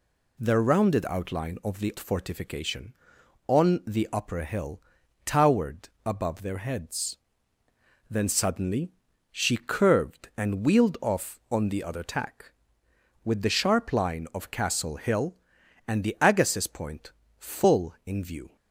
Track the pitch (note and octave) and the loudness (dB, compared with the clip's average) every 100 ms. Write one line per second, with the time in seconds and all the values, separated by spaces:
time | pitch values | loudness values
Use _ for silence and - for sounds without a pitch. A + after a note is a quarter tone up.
0 | _ _ _ _ A2+ A2+ A2+ E3+ G#3 C#3 | _ _ _ _ 2 4 4 4 4 2
1 | - F#2 F2+ E2+ E2 F2+ G#2 G2 G#2 - | 0 -4 -2 -4 -4 -4 -6 -2 -4 -4
2 | - F#2+ - F2 D#2+ C#2+ - - G2 _ | -2 -2 -2 -10 -8 -6 -6 -8 -12 _
3 | _ _ _ _ - C3+ F3 F3+ - G#2+ | _ _ _ _ 2 4 4 2 0 -2
4 | G#2+ G#2+ - F2 E2+ G#2 D2 - _ _ | 0 -4 -4 -6 -4 -4 -6 -10 _ _
5 | _ _ - D3 D3+ A#2+ C#2+ D2+ - _ | _ _ 0 4 6 4 -2 -8 -20 _
6 | A2 G2+ F#2 F#2 G2 F#2+ A2+ B2 D#2 - | -6 -2 -4 -4 -6 -6 -6 -6 -6 -8
7 | - - _ _ _ _ _ _ _ _ | -8 -10 _ _ _ _ _ _ _ _
8 | _ G#2 G#2 - G2 F2+ F#2 A2+ F3 _ | _ -2 0 2 0 0 -2 -2 -4 _
9 | _ _ _ - - A#2+ - - G3 B2 | _ _ _ -4 0 0 -2 2 6 6
10 | D2 - - - G#2 G2 A#2 A3 A#3 D#3 | 2 -10 -14 -4 -2 0 4 4 4 0
11 | A#2 F#2+ - - _ A2+ G#2 G2 E2+ F2 | -2 -2 -4 -16 _ 0 0 -2 -4 -8
12 | E2+ - - _ - _ _ _ _ _ | -6 -6 -6 _ -20 _ _ _ _ _
13 | _ _ A2 A2 G#2 - F#3 A3+ A3+ A#2 | _ _ -4 0 0 0 2 2 2 -2
14 | F#2 E2 E2 F#2+ - - F#2+ - E2 D2+ | 0 -4 -8 -10 -10 -4 -2 -2 -6 -6
15 | - G#2+ D#3 - _ _ _ _ - G#2+ | -2 -2 -2 -8 _ _ _ _ -4 -2
16 | G2+ - F3 G3+ C#3 G2+ - - D#2 D#2 | -2 4 4 4 2 0 -6 -8 -10 -10
17 | - _ _ _ - - G3 B2 E2+ - | -16 _ _ _ -16 2 4 4 0 -10
18 | - G2 E2+ D#2+ B1+ _ _ | -6 -6 -4 -10 -12 _ _